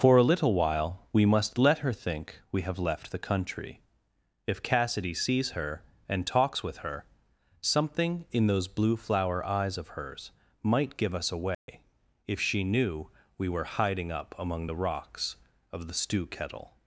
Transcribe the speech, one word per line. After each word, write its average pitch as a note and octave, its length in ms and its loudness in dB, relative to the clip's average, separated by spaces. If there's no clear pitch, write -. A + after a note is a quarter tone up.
"For C3 160 10
a B2 60 8
little C#3 320 4
while D#2+ 580 0
we G#2 140 6
must G#2+ 320 2
let C#3+ 260 4
her C3 80 0
think - 480 -8
we F#2+ 120 0
have F2+ 160 -4
left E2+ 320 -4
the - 140 -8
country. - 560 -4
If - 160 -4
Cassidy A#2 500 0
sees B2+ 380 0
her, D2+ 320 -6
and F#2+ 180 -2
talks C3+ 380 2
with E2+ 140 -6
her, D2+ 260 -8
something E3+ 720 0
in A2 140 4
those G2 200 2
blue A2 300 2
flower F#2+ 480 0
eyes G2 320 -2
of E2+ 120 -8
hers - 420 -12
might B2 340 2
give F#2+ 180 0
us F2 160 -2
away F2+ 540 -6
if G#2 140 -4
she G2+ 240 0
knew F#2+ 460 0
we F#2 140 -2
were E2+ 260 -4
hiding F#2 340 0
up D2+ 280 -6
among E2+ 300 -2
the E2 100 -4
rocks E2+ 580 -4
of E2+ 160 -8
the E2 60 -10
Stew F#2+ 320 -2
Kettle. - 500 -10